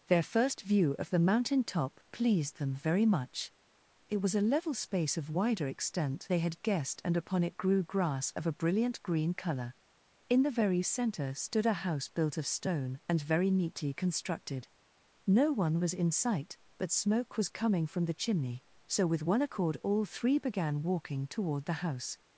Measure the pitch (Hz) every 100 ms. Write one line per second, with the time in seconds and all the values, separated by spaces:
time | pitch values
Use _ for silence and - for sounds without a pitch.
0 | _ 170 160 226 262 - 190 208 156 139
1 | - 175 170 226 240 277 233 175 135 -
2 | _ - 240 196 147 - 139 135 160 180
3 | 220 175 123 - - _ _ _ _ _
4 | _ 208 190 202 208 285 349 247 - 185
5 | 156 - 147 156 220 220 139 - - 185
6 | 143 135 - 175 170 165 - 190 139 -
7 | - 170 - 185 175 - 190 196 175 196
8 | 170 135 - - 165 147 165 196 240 -
9 | - 160 160 180 180 131 123 - _ _
10 | _ _ _ 254 285 240 208 180 180 -
11 | 240 - 135 139 - 220 220 180 185 147
12 | - - 156 156 143 - 190 160 131 131
13 | - 170 147 160 190 190 170 - 143 -
14 | 185 - - 170 - 131 - _ _ _
15 | _ _ - 202 302 254 160 165 175 180
16 | 170 - 247 180 - - - - 185 -
17 | 208 220 247 - 196 - 226 185 160 180
18 | 165 165 - 185 127 123 _ - - -
19 | 175 160 160 220 285 - 170 156 202 208
20 | 208 - 240 285 262 202 156 147 160 180
21 | - 139 139 - 180 143 143 156 175 127
22 | - - _